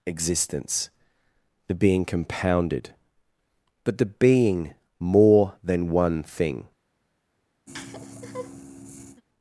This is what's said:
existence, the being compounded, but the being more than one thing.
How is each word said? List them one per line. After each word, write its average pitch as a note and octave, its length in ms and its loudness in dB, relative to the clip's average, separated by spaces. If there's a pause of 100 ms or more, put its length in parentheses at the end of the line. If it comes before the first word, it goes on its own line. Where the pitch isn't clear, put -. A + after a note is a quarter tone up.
existence, E2 840 -6 (760)
the F#2+ 80 -2
being F#2 300 2
compounded, E2+ 880 -4 (920)
but A2+ 140 -6
the A#2+ 80 2
being G2+ 680 2 (260)
more G2+ 540 6 (100)
than F2 260 -2
one E2+ 340 0
thing. C#2 440 -6 (2750)